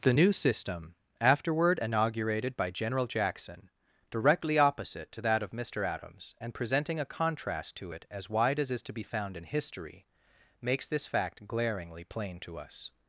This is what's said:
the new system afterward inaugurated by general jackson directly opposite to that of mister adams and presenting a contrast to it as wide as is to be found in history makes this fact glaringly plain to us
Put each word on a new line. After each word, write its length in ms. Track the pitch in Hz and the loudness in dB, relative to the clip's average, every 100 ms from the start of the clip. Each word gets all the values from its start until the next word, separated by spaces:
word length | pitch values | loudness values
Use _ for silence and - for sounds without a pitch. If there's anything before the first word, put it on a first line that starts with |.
the 100 | 135 | 6
new 200 | 127 190 | 8 6
system 640 | 196 135 113 - 87 82 - _ _ | 6 2 2 -2 -6 -8 -18 _ _
afterward 600 | 120 143 - 160 175 180 | 4 6 2 2 2 2
inaugurated 720 | 113 110 113 110 110 107 123 - | 2 2 2 2 0 0 -2 -2
by 140 | 92 | -4
general 380 | 90 113 131 123 | -2 -2 0 0
jackson 600 | 110 98 - - 87 - _ _ _ _ | 0 0 -2 -12 -14 -20 _ _ _ _
directly 440 | 117 123 175 156 151 | 2 4 4 2 6
opposite 540 | 143 - 92 85 82 | 4 4 -8 -8 -10
to 120 | - | -2
that 200 | 110 110 | 2 2
of 100 | 104 | 0
mister 300 | 117 120 107 | -4 -4 -2
adams 540 | 95 82 82 - - - | -2 -2 -8 -14 -18 -10
and 140 | 117 | -10
presenting 480 | - 117 135 151 160 | -4 0 0 0 -4
a 60 | 143 | -4
contrast 720 | - 165 156 - 82 - - | 0 -2 0 -4 -4 -6 -10
to 160 | 92 | -10
it 140 | 85 - | -10 -10
as 180 | 101 98 | -10 -2
wide 300 | 107 123 143 | 2 2 2
as 140 | 131 | -2
is 100 | 123 | -4
to 100 | - | -4
be 120 | 110 | -8
found 320 | 101 110 101 92 | -6 -4 -4 -8
in 80 | |
history 600 | 87 151 - - 78 - _ _ _ _ _ _ | -4 -4 -4 -6 -10 -12 _ _ _ _ _ _
makes 280 | 120 135 - | -2 -2 -2
this 180 | 151 - | -4 0
fact 400 | 113 104 - 104 | -2 -2 -6 -6
glaringly 560 | 117 117 101 85 85 | -2 0 -2 -6 -12
plain 380 | 85 110 101 87 | -10 -6 -6 -8
to 180 | - 80 | -10 -10
us 320 | 73 - - _ | -10 -12 -12 _